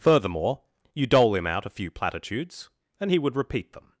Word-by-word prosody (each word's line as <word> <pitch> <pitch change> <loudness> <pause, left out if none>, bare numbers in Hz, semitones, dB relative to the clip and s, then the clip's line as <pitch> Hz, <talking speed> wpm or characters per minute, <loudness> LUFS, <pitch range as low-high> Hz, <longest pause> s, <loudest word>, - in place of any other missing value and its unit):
Furthermore, 100 - +3 0.3
you 140 - +1
dole 120 -5 +6
him 90 -2 -1
out 85 0 -2
a - - -11
few - - -8
platitudes 140 - -6 0.3
and 200 -1 -2
he 180 -1 +5
would 140 -4 -1
repeat 140 -1 -4
them. - - -22
135 Hz, 195 wpm, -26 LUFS, 100-155 Hz, 0.3 s, dole